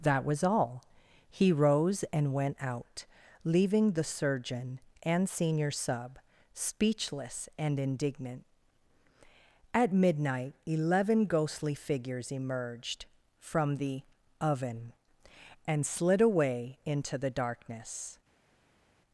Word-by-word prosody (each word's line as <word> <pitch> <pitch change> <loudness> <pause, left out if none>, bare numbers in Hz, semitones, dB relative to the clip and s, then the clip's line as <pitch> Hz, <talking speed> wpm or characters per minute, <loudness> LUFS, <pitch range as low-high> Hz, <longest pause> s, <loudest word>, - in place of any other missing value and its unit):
That 140 -3 +3
was 150 +2 0
all. 160 - +2 0.5
He 190 -2 +5
rose 150 +5 +4
and 145 -5 +1
went 140 +1 -1
out, 125 -3 -7 0.4
leaving 200 +6 +4
the 160 -4 0
surgeon 130 -3 -3 0.2
and 175 +4 +2
senior 155 -4 0
sub. 130 -2 -4 0.3
speechless 215 -10 -2
and 150 -2 -1
indignant. 130 -2 -4 1.3
At 235 -3 +4
midnight 150 -7 +2
eleven 185 +8 +3
ghostly 155 -4 0
figures 130 -3 -5
emerged 125 -3 -5 0.3
from 150 -3 -1
the 135 -1 -4 0.4
"Oven" 125 -6 -2 0.7
and 150 -3 0
slid 185 +7 +3
away 135 - +3
into 145 -1 -2
the 135 +1 -2
darkness. 120 -3 -6
145 Hz, 100 wpm, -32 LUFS, 130-165 Hz, 1.3 s, He